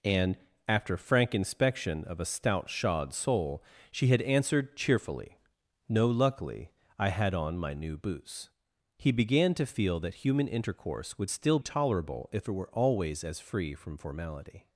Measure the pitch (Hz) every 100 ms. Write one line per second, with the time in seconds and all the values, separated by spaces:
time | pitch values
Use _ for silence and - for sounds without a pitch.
0 | 101 95 92 95 _ _ - 107 - 87
1 | - 127 120 104 92 - 131 - 98 78
2 | 90 82 85 - 120 95 - - 107 82
3 | 69 - - 117 76 71 - - - -
4 | 127 123 117 135 - 147 135 - - 120
5 | - 67 - _ _ _ _ _ - 110
6 | 120 120 135 131 73 53 - _ _ -
7 | 98 90 101 90 78 87 76 73 80 78
8 | 104 76 - - - _ _ _ _ _
9 | 143 120 110 139 180 170 139 - 95 85
10 | 85 - 135 139 143 117 113 90 - 58
11 | - - 98 - 151 156 - 147 143 95
12 | 71 62 - 101 - 95 90 113 131 113
13 | 80 76 82 78 - 107 80 71 - 76
14 | 76 73 82 73 - - _